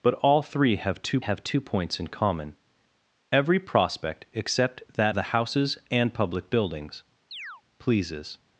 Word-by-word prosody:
But 120 - +4
all 145 +2 +5
three 140 -7 +2
have 95 -1 -4
two 135 - 0
have 105 -6 -3
two 140 - 0
points 95 -9 -3
in 85 - -6
common. 80 -6 -2 0.7
Every 140 +8 +4
prospect, 190 - 0
except 125 0 0
that 105 -1 +2
the 100 +3 -3
houses 125 +5 +1
and 120 -1 +3
public 95 -6 -3
buildings, 80 - -2 0.7
pleases. 85 -10 -2
115 Hz, 140 wpm, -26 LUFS, 90-135 Hz, 0.7 s, all